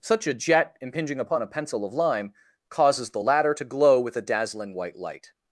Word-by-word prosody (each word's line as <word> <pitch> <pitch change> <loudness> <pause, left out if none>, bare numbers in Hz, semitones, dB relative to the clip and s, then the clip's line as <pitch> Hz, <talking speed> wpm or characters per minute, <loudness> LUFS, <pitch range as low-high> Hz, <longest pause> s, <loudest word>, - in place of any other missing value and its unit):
Such 225 -6 0
a 145 - +1
jet 160 +7 +2
impinging 145 +2 -6
upon 160 - -1
a - - -5
pencil 150 -9 -5
of 100 - -9
lime 105 -11 -1 0.4
causes 125 -5 +2
the - - -5
latter 150 +8 +3
to 150 - -5
glow 140 -2 +5
with 120 -1 -5
a 120 - -3
dazzling 110 -3 -4
white 90 -1 -8
light. - - -12
135 Hz, 205 wpm, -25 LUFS, 110-150 Hz, 0.4 s, glow